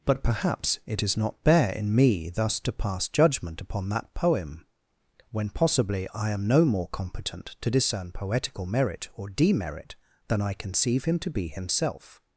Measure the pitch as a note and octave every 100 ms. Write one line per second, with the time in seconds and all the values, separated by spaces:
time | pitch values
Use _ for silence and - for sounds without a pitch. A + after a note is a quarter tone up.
0 | - C3+ B2 A2 F3+ - - - - G#2
1 | G2+ - A2 - D3+ E3+ G#2+ G#2+ G#2 A2
2 | C3+ F#2+ D#2+ E2+ A2 - - - G#2 F#2
3 | - - D#3+ C3+ F2 D#2+ F#2 G#2 F#2+ G#2
4 | - - F3 B2+ D#2 D#2+ _ _ _ _
5 | _ _ _ A2 G#2 - E3 - G2 G2
6 | F#2 G#2+ G#2+ G#2 G2+ C3+ E3 G2+ E2+ -
7 | F2+ - - F2+ - - A#2+ B2+ - G#2
8 | F2+ - G2 A#2+ - - F#2 A#2 A#2+ E2
9 | - - G2 F#2+ F3 D#3 E2 D2 - -
10 | _ _ _ G#2+ G2+ G2 G2 F#2 B2 B2+
11 | D#3+ E3+ F3+ B2+ E2+ F#2+ F2+ - D#3 D#2
12 | - - _